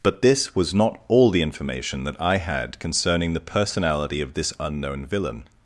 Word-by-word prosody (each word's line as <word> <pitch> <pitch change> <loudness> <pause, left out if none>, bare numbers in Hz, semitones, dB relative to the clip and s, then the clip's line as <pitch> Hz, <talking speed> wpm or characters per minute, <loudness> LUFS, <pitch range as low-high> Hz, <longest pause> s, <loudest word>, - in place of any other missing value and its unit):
"But 100 -1 +1
this 135 +1 +4
was 90 -1 +1
not 110 +3 +2
all 120 +2 +7
the 90 -4 +2
information 70 -3 -4
that 75 -2 -7
I 90 +2 +2
had 60 -9 -5
concerning 85 -1 +1
the 80 - -2
personality 80 -10 -1
of 65 -3 -7
this - - -2
unknown 70 -2 -6
villain. 100 +1 -4
85 Hz, 180 wpm, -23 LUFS, 70-100 Hz, -, all